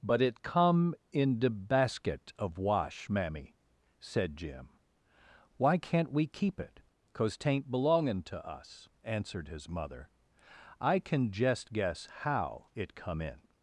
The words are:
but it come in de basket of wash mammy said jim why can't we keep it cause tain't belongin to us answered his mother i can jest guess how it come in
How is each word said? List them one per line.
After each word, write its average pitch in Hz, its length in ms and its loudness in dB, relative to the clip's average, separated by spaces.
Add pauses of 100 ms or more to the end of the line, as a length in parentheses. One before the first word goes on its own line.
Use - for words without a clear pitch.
but 117 180 4
it 127 200 2
come 175 540 4 (160)
in 135 260 4
de 127 120 4
basket 110 880 0
of 90 180 -4
wash 95 540 0
mammy 80 460 -2 (440)
said 87 380 -2
jim 69 320 -10 (880)
why 147 200 4
can't 165 340 0
we 151 160 2
keep - 320 -2
it - 220 -12 (320)
cause 110 240 0
tain't 139 320 0
belongin 131 540 2
to - 240 -10
us - 400 -14 (160)
answered 104 460 -4
his 78 180 -10
mother 76 420 -8 (680)
i 175 220 2
can 127 320 0
jest 120 400 0
guess 98 340 -2
how 90 680 -4
it 104 200 -6
come 85 260 -6
in 73 200 -6 (220)